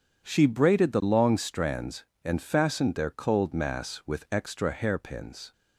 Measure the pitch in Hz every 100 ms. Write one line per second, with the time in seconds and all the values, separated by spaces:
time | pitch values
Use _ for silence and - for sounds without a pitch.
0 | _ _ - - 143 117 156 196 175 113
1 | 98 110 117 113 - - 80 64 62 -
2 | _ _ 85 85 - 151 156 - 131 82
3 | 78 - - 107 95 82 73 64 - -
4 | - 76 - 104 - - 87 76 110 92
5 | - 60 53 - - _ _